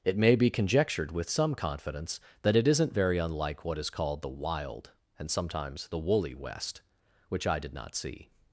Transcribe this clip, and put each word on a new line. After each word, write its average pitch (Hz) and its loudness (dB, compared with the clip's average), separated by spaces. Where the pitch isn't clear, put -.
It 95 2
may 113 8
be 120 4
conjectured 104 2
with 85 -4
some 156 0
confidence 76 -6
that 107 4
it 117 6
isn't 151 4
very 92 2
unlike 76 -2
what 80 -2
is 76 -6
called 73 -4
the 71 -6
Wild 69 -6
and 78 -6
sometimes 76 -4
the 82 -4
Woolly 82 2
West, - -10
which 95 -2
I 80 2
did 73 -8
not 65 -10
see. - -8